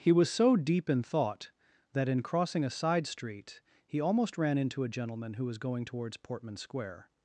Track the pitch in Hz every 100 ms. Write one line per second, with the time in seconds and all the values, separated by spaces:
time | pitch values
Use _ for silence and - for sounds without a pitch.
0 | 170 170 165 - 240 240 143 175 - 131
1 | 117 160 110 101 - _ _ _ _ 139
2 | 131 131 - 170 175 175 135 - 160 175
3 | 147 - 117 101 - - _ _ _ 147
4 | 156 226 226 - 151 139 131 143 127 120
5 | 117 113 113 107 127 110 131 123 120 123
6 | 117 - - 123 113 101 - 135 101 90
7 | - _